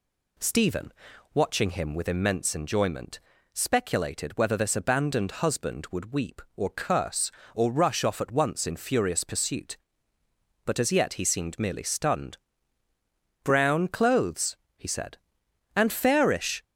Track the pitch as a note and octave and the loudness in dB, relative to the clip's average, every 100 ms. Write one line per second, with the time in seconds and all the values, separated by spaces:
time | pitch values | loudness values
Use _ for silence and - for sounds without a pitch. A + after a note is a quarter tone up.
0 | _ _ _ _ - A#3 G#3 - - _ | _ _ _ _ 0 4 4 0 -8 _
1 | - - _ C#3 D#3 - G2 F2 D#2 D2+ | -20 -20 _ 0 2 2 0 0 -4 -2
2 | E2+ F2+ G2+ F#2 - D#2+ D2+ G#2 G2 C2+ | -2 0 0 0 -2 -4 -2 2 2 -2
3 | A#1+ - _ _ _ - - B3 B3 G2+ | -10 -16 _ _ _ -6 0 0 2 -2
4 | D2+ - D#2 - A2 G#2+ G#2+ G#2+ F#2 B2+ | -2 -6 -8 0 0 2 0 0 0 0
5 | D3 C3 G2 - E3 - D2+ B1+ D#2 F2+ | 2 0 -2 0 -2 0 -6 -8 -6 -6
6 | G2+ C#3+ A2 - - - F#2+ - - E3+ | -4 -4 -4 -10 -20 -4 -4 -4 0 0
7 | - - - - - - A#2 C3 E3+ - | 0 -4 -6 -6 -10 0 2 4 2 2
8 | A#2 - G#2 B2 C#3 - - E2 - B2 | -2 -2 -2 0 0 -2 -6 -6 -2 0
9 | F#2+ E2 - - - C#3 - - _ _ | 2 -2 -4 -4 -2 -4 -8 -18 _ _
10 | _ _ _ _ _ _ - A#2 A#2+ F#3 | _ _ _ _ _ _ -4 0 2 2
11 | B2 - F#2 - E2 E2 G#2 E2 - - | 2 0 0 0 -2 -2 -2 -2 -4 0
12 | D3+ F#2 C2+ - _ _ _ _ _ _ | 0 0 -4 -14 _ _ _ _ _ _
13 | _ _ _ _ - C#3 C#3 D3+ F3+ - | _ _ _ _ 2 4 4 2 0 2
14 | A#3 B3+ G2 D#2+ - - _ _ - - | 4 4 0 -2 -6 -6 _ _ -8 -6
15 | - - _ _ _ _ _ G3 A3 - | -8 -12 _ _ _ _ _ 0 0 2
16 | B3 D4 A#3 F2 - - _ | 4 4 4 2 -2 -8 _